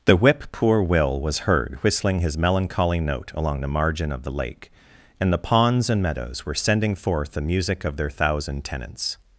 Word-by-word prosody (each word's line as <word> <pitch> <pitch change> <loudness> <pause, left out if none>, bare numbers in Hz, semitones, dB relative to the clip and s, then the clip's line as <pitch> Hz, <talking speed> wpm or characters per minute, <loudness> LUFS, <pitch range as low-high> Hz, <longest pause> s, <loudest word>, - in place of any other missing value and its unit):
The - - +9
whip - - +5
poor 110 -2 +3
will 75 -7 +2
was 75 0 -1
heard - - +1
whistling 95 -3 +2
his 80 -4 -1
melancholy 90 0 +1
note 70 -6 -4
along 75 -3 -2
the 70 - -4
margin 75 +1 -1
of 65 -3 -7
the 70 - -7
lake, 65 -1 -7 0.5
and 95 -1 +2
the 85 - +3
ponds 120 +5 +3
and 105 -4 +2
meadows 65 -8 -4
were - - -6
sending 105 -1 +2
forth 75 -5 -3
the 75 - -5
music 90 +4 -1
of 70 - -4
their 75 - -2
thousand 75 -1 -2
tenants. - - -5
80 Hz, 190 wpm, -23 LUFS, 75-95 Hz, 0.5 s, The